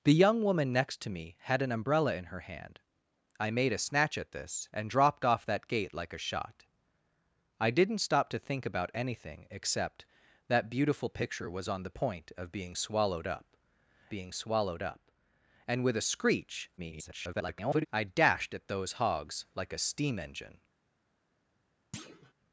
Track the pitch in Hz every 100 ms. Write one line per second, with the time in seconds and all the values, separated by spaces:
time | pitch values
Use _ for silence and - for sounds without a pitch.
0 | - 156 190 233 208 175 135 123 139 -
1 | - 87 82 - - 131 135 117 107 156
2 | 139 87 85 90 - 82 - - _ _
3 | _ _ _ - 107 117 131 101 - 143
4 | 151 - 80 71 71 - - - 107 127
5 | 143 - 123 117 - 104 - 117 92 80
6 | 85 85 - 85 - - - _ _ _
7 | _ _ _ _ _ _ 113 127 196 220
8 | - 143 - 117 - 139 117 95 90 113
9 | 127 117 80 82 - 98 - 113 87 -
10 | - _ _ _ - 120 110 120 143 139
11 | - - 123 - 92 90 95 95 90 -
12 | 131 87 - - 90 101 90 90 - 107
13 | 104 85 82 80 - _ _ _ _ _
14 | _ 104 90 - 113 110 101 85 95 -
15 | _ _ _ _ _ _ - 123 127 110
16 | - - 240 120 - - - - 82 80
17 | - - 90 92 87 85 98 156 151 107
18 | 101 160 151 90 - 95 - 98 92 -
19 | 113 78 73 - - - 95 80 - -
20 | 143 107 73 - 52 - _ _ _ _
21 | _ _ _ _ _ _ _ _ _ -
22 | - - - _ _